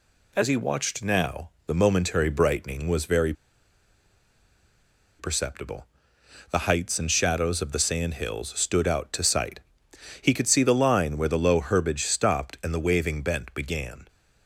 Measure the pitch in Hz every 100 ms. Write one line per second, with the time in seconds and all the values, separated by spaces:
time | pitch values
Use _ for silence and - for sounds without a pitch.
0 | _ _ _ - 131 139 143 - - -
1 | 101 101 71 71 85 _ - 80 104 92
2 | 90 87 78 71 78 71 67 67 80 82
3 | 73 85 80 76 _ _ _ _ _ _
4 | _ _ _ _ _ _ _ _ _ _
5 | _ _ - - 67 - - - - _
6 | _ _ _ - - 87 - 85 90 -
7 | 80 - 90 82 85 85 73 71 - 82
8 | 85 76 64 55 58 - - 90 87 78
9 | - - - - 58 - _ _ _ -
10 | - - - 123 120 143 127 123 135 113
11 | 78 73 80 82 87 85 78 95 82 73
12 | - - 110 71 69 - 82 82 87 90
13 | 80 76 73 76 62 - 71 80 62 -
14 | - _ _ _